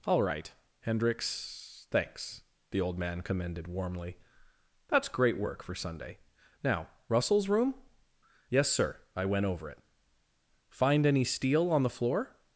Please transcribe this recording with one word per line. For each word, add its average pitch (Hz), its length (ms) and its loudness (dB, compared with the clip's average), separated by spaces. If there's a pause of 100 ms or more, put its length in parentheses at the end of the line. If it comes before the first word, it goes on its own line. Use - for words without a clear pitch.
"All 170 160 4
right, 80 280 -2 (300)
Hendricks; - 1080 -4
thanks," - 520 -2 (280)
the 98 100 0
old 90 160 -2
man 87 240 -4
commended 87 460 -4
warmly. 90 520 -6 (680)
"That's 277 220 0
great 123 280 2
work, 98 260 -6
for 87 120 -10
Sunday. 82 440 -10 (440)
Now, 104 280 -2 (180)
Russell's 196 400 2
room?" 240 260 2 (760)
"Yes, 139 220 2
sir; 80 300 0 (140)
I 92 100 -2
went 98 220 2
over 80 240 -4
it." - 120 -20 (880)
"Find 147 380 4
any 135 180 6
steel 151 460 2
on 147 120 4
the 123 60 2
floor?" 147 480 -2 (180)